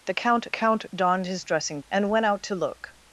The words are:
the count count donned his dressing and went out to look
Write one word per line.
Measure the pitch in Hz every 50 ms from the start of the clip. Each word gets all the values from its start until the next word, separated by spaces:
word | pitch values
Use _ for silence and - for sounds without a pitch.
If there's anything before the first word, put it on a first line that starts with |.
| _
the | - 185
count | - - 240 240 233 - -
count | - - 226 226 220 220 - - -
donned | 175 185 180 180 185 185
his | 180 190 180 -
dressing | - 170 156 - - 156 147 - _
and | 180 196 208 202
went | 214 226 220
out | 208 202 196 -
to | - 208
look | 180 156 127 - - - - - - _ -